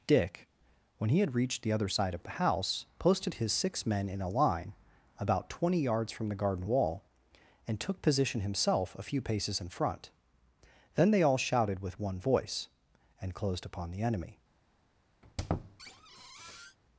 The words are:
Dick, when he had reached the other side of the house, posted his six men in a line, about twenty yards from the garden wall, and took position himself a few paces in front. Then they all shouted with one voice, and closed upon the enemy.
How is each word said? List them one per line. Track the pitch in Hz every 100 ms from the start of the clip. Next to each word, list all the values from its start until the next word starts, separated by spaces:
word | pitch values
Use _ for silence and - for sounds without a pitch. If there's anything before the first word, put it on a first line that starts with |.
| -
Dick, | 143 90 - - _ _ _ _ _
when | 110
he | 165
had | 190
reached | 120 127 -
the | 110
other | 107 101
side | - 95
of | 87
the | -
house, | - 175 87 - - - _
posted | 170 190 -
his | - 110
six | - - -
men | 110 101 98
in | 95
a | 90
line, | 107 143 85 90 - - - _ -
about | 104 95 -
twenty | - 170 180
yards | 135 113 113
from | - 107
the |
garden | 98 101 92 90
wall, | 127 90 82 _ _ _ - - _ -
and | 110
took | - 190
position | - 139 135 117
himself | 95 95 - 147 92
a | -
few | - 139
paces | 127 107 - 98
in | 87
front. | - 139 87 - _ _ _ _ _ - _ _
Then | - 185
they | 214
all | 151 131
shouted | - 127 107 95
with | 95 -
one | 104 92
voice, | 131 120 - - - _ _ _ _ _
and | 95
closed | - 101 90
upon | 87 - 87
the | 92
enemy. | 117 104 - - _ _ _ _ _ _ _ _ - - - - - - - - 1077 - 1047 1077 1077 - 1077 _ _